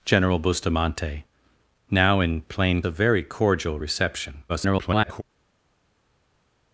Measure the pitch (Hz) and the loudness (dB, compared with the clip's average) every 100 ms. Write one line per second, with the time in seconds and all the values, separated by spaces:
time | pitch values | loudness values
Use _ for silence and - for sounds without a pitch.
0 | - 101 92 90 87 85 92 82 82 78 | 2 2 4 2 0 0 -2 0 -2 -4
1 | 80 73 - _ _ _ _ _ _ 98 | -8 -8 -14 _ _ _ _ _ _ 4
2 | 95 98 85 80 - - 92 90 90 80 | 4 4 0 -2 -6 -2 0 2 -2 0
3 | 113 104 - - 107 92 85 76 78 - | 2 0 -2 0 2 2 -2 -6 -6 -2
4 | 90 - - 71 - 85 98 95 - 107 | -4 -4 -14 -14 -6 -2 0 0 2 0
5 | 107 - - _ _ _ _ _ _ _ | 0 -6 -16 _ _ _ _ _ _ _
6 | _ _ _ _ _ _ _ | _ _ _ _ _ _ _